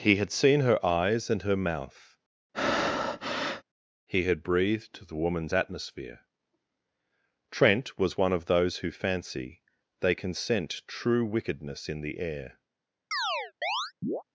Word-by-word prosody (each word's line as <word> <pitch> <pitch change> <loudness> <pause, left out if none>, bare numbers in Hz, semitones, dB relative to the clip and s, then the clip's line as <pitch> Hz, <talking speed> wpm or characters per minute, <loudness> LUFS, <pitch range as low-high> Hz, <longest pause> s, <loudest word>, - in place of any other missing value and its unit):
He 105 -3 +7
had 100 -2 -1
seen 145 +1 +6
her 125 -3 +4
eyes 95 +7 +2
and 105 -5 0
her 100 -1 +2
mouth; 80 -9 -5 1.9
he 90 -2 +1
had 85 -3 +1
breathed 105 +4 0
the 80 - -14
woman's 80 0 -2
atmosphere. - - -3 1.3
Trent - - +4
was - - +1
one 95 -1 +3
of 85 -2 -1
those 90 0 +3
who 90 - -4
fancy 90 -8 -4 0.4
they - - +3
can 90 - -6
scent - - -1
true 120 0 +1
wickedness 80 -11 -4
in 75 -1 -6
the 75 0 -6
air. 70 -6 -7
90 Hz, 120 wpm, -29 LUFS, 80-105 Hz, 1.9 s, He